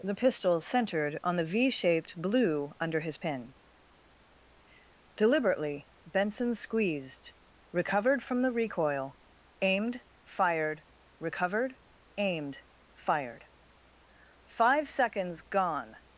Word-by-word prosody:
The 200 +2 -2
pistol 195 -8 +4
centered 160 -6 0
on 180 0 +1
the 170 - +1
v 220 +11 +2
shaped 170 -7 +1
blue 165 - +1
under 160 -1 -1
his 155 -2 -6
pin. 135 -6 -6 1.6
Deliberately, 185 - +2 0.2
Benson 210 +7 0
squeezed, 170 - -2 0.4
recovered 205 +9 +2
from 250 -1 -1
the 260 -1 +2
recoil, 150 - -1 0.4
aimed, 205 +6 +1 0.2
fired, 155 -5 0 0.4
recovered, 200 +10 -2 0.4
aimed, 160 -9 -2 0.4
fired. - - -3 1.0
Five 275 +6 +3
seconds 195 -10 +1
gone. 175 - -2
185 Hz, 95 wpm, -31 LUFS, 160-230 Hz, 1.6 s, pistol